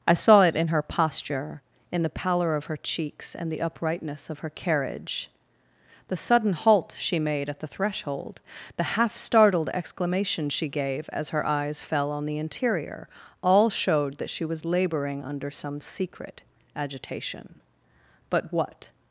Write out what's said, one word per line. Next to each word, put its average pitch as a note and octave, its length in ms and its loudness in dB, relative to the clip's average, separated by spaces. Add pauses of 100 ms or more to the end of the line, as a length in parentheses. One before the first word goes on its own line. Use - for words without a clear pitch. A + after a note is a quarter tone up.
I F3 80 6
saw G#3 260 8
it F3+ 140 6
in E3 140 0
her D#3+ 120 2
posture, D3+ 800 -2 (300)
in F3 100 0
the E3 80 2
pallor F3 460 0
of D3 100 -4
her D#3 120 -4
cheeks - 580 -6
and E3 160 -4
the D#3+ 100 -4
uprightness D#3+ 680 -4
of D3 80 -8
her D#3 100 -6
carriage. C#3 800 -4 (800)
The F#3+ 80 -2
sudden G#3+ 380 2
halt G3 440 4
she - 220 -2
made D3 300 0
at C#3 100 -8
the D#3 80 -6
threshold, - 760 -6 (360)
the E3+ 60 0
half A3 320 0
startled F#3+ 580 4
exclamation F3 760 -2
she D3+ 180 -2
gave C#3 460 -4
as D3+ 160 -4
her D#3 160 0
eyes D3 380 0
fell D3 280 0
on D3 140 -2
the D3+ 140 -2
interior, F3 680 -2 (360)
all G3+ 260 6
showed D3 480 2
that - 120 -4
she - 140 -4
was D#3 220 -4
laboring D#3+ 580 0
under C#3+ 280 -6
some D3 300 -4
secret - 600 -8 (320)
agitation. - 840 -8 (680)
But D#3 220 0
what - 400 -4 (200)